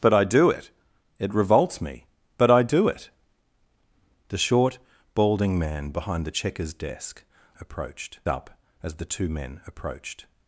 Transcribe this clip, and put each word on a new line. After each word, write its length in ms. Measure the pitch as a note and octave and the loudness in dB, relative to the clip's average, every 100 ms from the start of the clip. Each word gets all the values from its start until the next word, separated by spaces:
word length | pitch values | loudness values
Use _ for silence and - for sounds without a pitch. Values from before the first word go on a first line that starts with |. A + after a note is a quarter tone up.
But 120 | A2+ | 6
I 100 | G#2 | 4
do 260 | G2 B2 E3+ | 4 4 4
it! 220 | - - _ _ _ _ _ | 2 -8 _ _ _ _ _
It 140 | G2+ | -2
revolts 460 | G#2 F#2+ A2 F3+ - | 0 4 4 4 -4
me, 280 | D#2 B1 _ _ _ - | -10 -10 _ _ _ 2
but 140 | A#2+ | 6
I 120 | B2 | 6
do 240 | A#2+ D3+ G#3+ | 4 2 2
it!" 240 | - - _ _ _ _ _ _ _ _ _ _ _ _ | -2 -14 _ _ _ _ _ _ _ _ _ _ _ _
The 80 | G2 | -6
short, 420 | - B2 B2+ - _ _ _ | 0 2 2 -2 _ _ _
balding 460 | - G#2 G#2 G2+ F#2 | 0 2 2 0 0
man 320 | D#2 D2+ D2 | -2 -4 -6
behind 340 | D#2 G2+ E2+ | -8 -6 -6
the 60 | D2+ | -6
checker's 420 | - G2 - D#2+ | -6 -6 -6 -10
desk 500 | - D2+ - - - _ _ _ _ | -8 -10 -10 -14 -16 _ _ _ _
approached 600 | - - C2 - - - - | -14 -10 -10 -12 -18 -10 -6
up 220 | C2 - - _ _ | -6 -8 -20 _ _
as 140 | E2 D2+ | -12 -10
the 100 | E2+ | -10
two 240 | - F2+ | -6 -4
men 320 | D#2 C2 C2+ - | -4 -8 -14 -18
approached. 600 | - D#2+ B1+ - - _ _ | -12 -12 -12 -16 -18 _ _